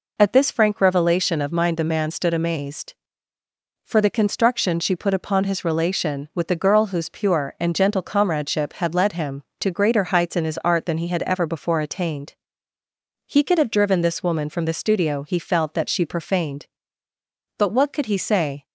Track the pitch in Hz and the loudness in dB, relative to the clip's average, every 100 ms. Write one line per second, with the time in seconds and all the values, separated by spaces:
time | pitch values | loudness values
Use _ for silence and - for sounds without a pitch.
0 | _ - 208 254 285 - 214 208 190 180 | _ 2 4 4 2 2 0 4 2 4
1 | 170 180 - 175 143 170 170 160 160 160 | 2 2 0 -2 0 0 0 0 0 0
2 | 156 - 175 165 165 160 143 - - _ | -2 -2 -2 0 -2 -2 -6 -10 -16 _
3 | _ _ _ _ _ _ _ _ _ 220 | _ _ _ _ _ _ _ _ _ 2
4 | 202 - 208 - 226 - - 165 - 190 | 2 2 0 2 0 2 -2 -2 -2 -2
5 | 202 190 - 190 196 190 170 160 170 190 | -2 -2 0 -2 0 -2 -2 0 -2 -2
6 | 156 139 147 - 170 170 190 214 214 185 | -4 -4 -6 -6 -2 0 4 2 2 -2
7 | - - 202 165 139 - 170 165 190 196 | -6 -4 0 0 -2 -2 -2 2 2 0
8 | - 202 208 151 147 156 147 - 170 175 | -2 0 0 0 -2 -4 -4 -2 -2 2
9 | 202 170 147 139 _ _ 190 175 208 233 | 0 0 -4 -6 _ _ -4 0 2 2
10 | 180 180 175 180 160 156 170 170 170 160 | 0 0 0 -2 -2 -2 0 0 0 -2
11 | 170 175 - 185 165 165 - 160 151 - | -2 -2 -2 -2 -2 -2 -2 -2 -2 -4
12 | 170 147 143 _ _ _ _ _ _ _ | -4 -4 -10 _ _ _ _ _ _ _
13 | _ _ _ 277 285 349 254 208 202 180 | _ _ _ 0 2 2 2 2 2 2
14 | 170 - 175 160 151 - 160 165 - 214 | 2 0 -2 -2 -2 -2 -2 -2 0 0
15 | 160 143 143 180 - 170 156 165 151 - | 0 -2 -2 -4 0 0 0 -2 -4 -2
16 | 170 175 - 185 156 139 - _ _ _ | -2 -4 -2 -2 -2 -8 -14 _ _ _
17 | _ _ _ _ _ _ 202 226 285 - | _ _ _ _ _ _ 0 2 0 -2
18 | 214 202 - 202 151 143 _ | -2 -2 0 0 0 -6 _